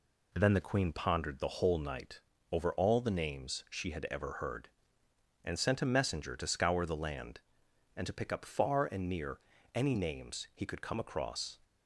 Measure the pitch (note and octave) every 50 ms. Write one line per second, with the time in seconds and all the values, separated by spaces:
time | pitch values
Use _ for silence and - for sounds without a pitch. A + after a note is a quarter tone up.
0 | _ _ _ _ _ _ _ F#2 G#2 G#2 G2+ F#2 - - - G2+ F#2+ E2+ D2+ -
1 | - F#2+ E2+ E2+ - D2+ C#2 C2 D2+ - - - - F2+ F2 D#2 D2 C#2+ C2 B1
2 | - _ - - _ _ _ _ _ _ F2 E2+ D#2+ F2 - - F#2 G#2 A2+ B2
3 | B2 A#2+ G2 F2 D#2+ D2+ C#2 C#2 C2 C2 - - - _ - - - F2+ D#2 D#2+
4 | D2+ - - C#2+ C#2+ C#2 - - - C2+ A#1+ A1+ - - _ _ _ _ _ _
5 | _ _ _ _ _ _ _ _ - - E2+ - - C3+ C3 - D3 C3 B2 C3+
6 | C#3+ - - D#2 C#2 C#2+ B1 - - - - - F#2 F2 F2 F2 F2 D#2+ E2 D2+
7 | D#2 D#2 D2 C2 A#1+ A#1 - - _ _ _ _ _ _ _ _ _ _ _ -
8 | - - C3 - A2 - - - - - - - G#2 C#3+ C#3+ C#3 C#3+ - - F#2+
9 | F#2 F2+ F#2 E2+ D2 C#2 C2 - _ _ _ _ _ _ - A#2 C3+ C#3+ B2+ G#2
10 | F2+ D#2+ C#2+ C2 B1 B1 - - - - _ - G#2 - - - - - - -
11 | A2 - - D#2+ C2 A1+ A#1 - - - - - _ _ _ _ _